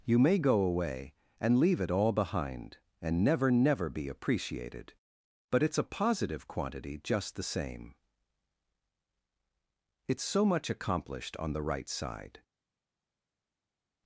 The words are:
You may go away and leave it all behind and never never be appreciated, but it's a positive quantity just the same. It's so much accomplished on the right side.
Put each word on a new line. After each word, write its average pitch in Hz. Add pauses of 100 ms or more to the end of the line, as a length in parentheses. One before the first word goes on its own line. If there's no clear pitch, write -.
You 117
may 165
go 127
away 82 (260)
and 120
leave 151
it 90
all 101
behind 71 (240)
and 82
never 131
never 123
be 69
appreciated, 62 (580)
but 127
it's 151
a 135
positive 120
quantity 71
just -
the -
same. 62 (2000)
It's 131
so 208
much 180
accomplished 82
on 80
the 76
right 73
side. 53 (1700)